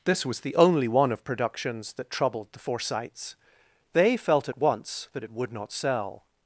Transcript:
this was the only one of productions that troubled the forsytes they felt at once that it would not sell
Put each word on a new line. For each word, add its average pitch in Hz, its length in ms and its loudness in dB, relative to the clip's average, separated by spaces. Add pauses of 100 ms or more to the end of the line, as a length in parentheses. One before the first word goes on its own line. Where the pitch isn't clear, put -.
this 120 200 0
was 123 140 -4
the - 160 -8
only 165 320 6
one 127 240 4
of - 120 -4
productions 117 680 -6
that - 160 -10
troubled 113 440 -2
the - 60 -18
forsytes - 760 -6 (580)
they 208 240 4
felt 147 320 2
at 131 100 -8
once 127 560 0
that 113 120 -8
it 113 100 -14
would 113 200 -4
not 107 200 -10
sell 107 520 -4 (200)